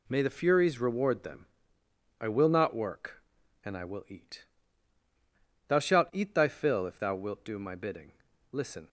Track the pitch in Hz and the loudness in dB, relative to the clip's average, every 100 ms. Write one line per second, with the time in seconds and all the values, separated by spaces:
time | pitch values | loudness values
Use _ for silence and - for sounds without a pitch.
0 | _ 131 135 - 170 185 175 120 123 117 | _ 0 0 0 2 4 4 2 -2 0
1 | 135 117 82 69 - _ _ _ _ _ | 0 0 -6 -14 -20 _ _ _ _ _
2 | _ _ 110 110 156 160 160 113 104 - | _ _ -2 2 4 4 2 0 -6 -6
3 | - - _ _ _ _ 104 95 90 98 | -16 -18 _ _ _ _ -10 -10 -8 -12
4 | - 98 _ - _ _ _ _ _ _ | -12 -20 _ -20 _ _ _ _ _ _
5 | _ _ _ _ _ _ _ 147 - 185 | _ _ _ _ _ _ _ 0 4 4
6 | - 190 202 - 147 - 151 110 92 - | 4 -4 -2 2 2 2 0 0 -2 -4
7 | 101 95 104 101 - 104 98 90 101 85 | -4 -4 -6 -8 -8 -8 -8 -8 -8 -10
8 | 71 _ _ _ _ 135 135 - 80 | -16 _ _ _ _ -8 -8 -10 -14